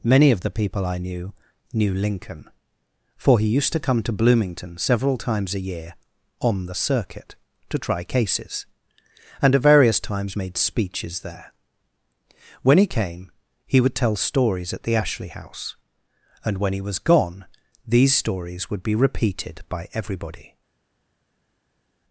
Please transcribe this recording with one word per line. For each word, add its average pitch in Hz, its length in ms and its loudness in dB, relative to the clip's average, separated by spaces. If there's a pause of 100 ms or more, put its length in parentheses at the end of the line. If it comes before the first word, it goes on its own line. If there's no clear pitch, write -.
Many 135 280 6
of 95 100 0
the 104 80 -2
people 101 340 -2
I 90 140 -2
knew, 90 360 -6 (400)
knew 107 200 2
Lincoln, 95 560 -4 (680)
for 127 200 4
he 107 100 0
used 127 260 0
to 160 60 -2
come 123 220 0
to 113 100 -4
Bloomington 98 680 0
several 127 360 0
times 104 380 -4
a 98 60 -4
year 90 360 -8 (440)
"on 98 260 0
the 90 80 -10
circuit" - 600 -4 (340)
to - 80 -4
try 90 260 -4
cases, - 640 -4 (760)
and 131 100 6
at 135 80 4
various 143 380 6
times 101 400 -4
made 95 200 -6
speeches - 600 -4
there. 85 340 -12 (1120)
When 135 140 6
he 196 100 6
came 90 460 -4 (340)
he 131 140 4
would 120 140 0
tell 113 200 0
stories 98 580 -2
at - 100 -12
the 113 120 -2
Ashley 107 400 -4
House, - 400 -12 (680)
and 98 140 -2
when 98 120 0
he 98 100 -4
was 98 180 -6
gone 95 480 2 (380)
these 127 300 4
stories 90 560 -4
would 101 120 -6
be 107 120 0
repeated 107 720 -2
by 85 260 -8
everybody. 90 640 -8 (1600)